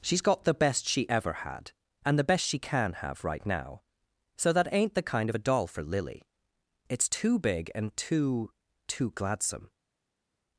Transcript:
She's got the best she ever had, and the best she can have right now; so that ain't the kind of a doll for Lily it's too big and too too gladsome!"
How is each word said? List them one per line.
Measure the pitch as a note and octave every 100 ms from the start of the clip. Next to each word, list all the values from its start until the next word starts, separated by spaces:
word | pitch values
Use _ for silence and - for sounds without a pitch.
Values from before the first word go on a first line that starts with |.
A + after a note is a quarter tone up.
She's | - F3+
got | - F#3+
the | -
best | D#3 D3 B2+ -
she | - A#2
ever | A2+ F2
had, | D#2 - C2 - _ _ _
and | C#3 D3
the |
best | C#3+ F3+
she | - C#3+
can | - C3+ G#2
have | E2+ C#2 C#2
right | E2 D#2
now; | G2+ F2 C2+ C2+ _ _ _ _ _
so | - E3+
that | E3+ F3
ain't | G3+ A3+
the | -
kind | - A#2 A2
of |
a | A2+
doll | A#2+ C3 F2
for | -
Lily | D2+ F#2+ D2 - _ _ _ _ _ _ _
it's | B2+ -
too | - G#3+ A#3+
big | A#2 E2+ E2
and | - G#2+ -
too | - D#3+ C#3+ A#2+ A2 _ _ _ -
too | - A#2+
gladsome!" | - G2 G#2 - - G2 _ _ _ _ _ _ _ _